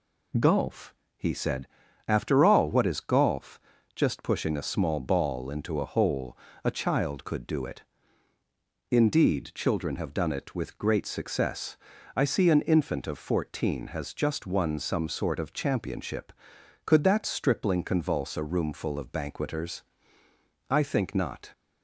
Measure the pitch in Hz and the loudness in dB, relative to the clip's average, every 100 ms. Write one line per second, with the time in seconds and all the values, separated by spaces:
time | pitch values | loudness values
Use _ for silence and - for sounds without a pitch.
0 | _ _ _ 117 143 196 67 - - _ | _ _ _ 2 4 4 0 -6 -20 _
1 | _ _ 85 73 82 67 65 _ _ _ | _ _ -2 0 -2 -4 -6 _ _ _
2 | - 110 - 135 175 190 78 113 104 76 | -2 -2 2 4 6 6 4 2 0 -2
3 | - 131 135 69 - - _ _ _ - | 0 2 2 0 -8 -20 _ _ _ -2
4 | 135 - - 101 - 76 - - 87 76 | -2 -2 -2 -2 0 -2 -2 -2 0 0
5 | 64 92 76 64 64 76 - 76 69 117 | 0 0 2 -4 -6 -6 -4 -4 -2 2
6 | 98 67 64 - - - 123 - - 143 | 2 0 -6 -14 -20 -6 -6 -2 -2 0
7 | 82 73 - 73 60 76 64 - _ _ | -2 -4 -6 -8 -4 -6 -6 -10 _ _
8 | _ _ _ _ _ _ _ _ _ 120 | _ _ _ _ _ _ _ _ _ 4
9 | 113 156 135 71 58 - 135 101 82 71 | 4 6 4 2 -6 -4 -2 0 -2 -4
10 | 76 95 87 71 - 90 80 _ 104 107 | -4 -2 0 -2 -4 -6 -6 _ 2 2
11 | - - - - 82 - - - - - | 0 -8 -6 -2 -2 -4 -12 -14 -20 -20
12 | - - 139 - 180 147 - 160 - 71 | -8 -2 0 4 4 4 6 2 4 -4
13 | 80 73 - 110 - - 104 69 57 85 | -4 -8 -2 -2 -2 -2 0 0 -4 -6
14 | 76 - 147 - 95 95 82 78 - 87 | -8 -4 -2 -2 -2 0 0 -2 -2 -2
15 | 82 - 95 76 78 - 143 127 67 58 | -2 -2 -2 -2 -4 -4 -2 -2 -4 -8
16 | - 65 - - - - - _ - 156 | -6 -8 -10 -20 -20 -20 -20 _ 4 4
17 | 147 214 - - - 117 104 90 82 90 | 6 2 -2 -2 0 0 2 0 2 0
18 | 80 78 69 - 76 87 78 73 78 71 | 2 -2 -2 -6 -2 0 -2 -4 -4 -4
19 | 64 80 73 - 76 80 85 - _ _ | -6 -6 -6 -6 -6 -4 -6 -10 _ _
20 | _ _ _ _ _ _ _ 139 143 120 | _ _ _ _ _ _ _ 0 2 0
21 | 92 95 80 55 - _ _ _ | 0 0 -2 -6 -16 _ _ _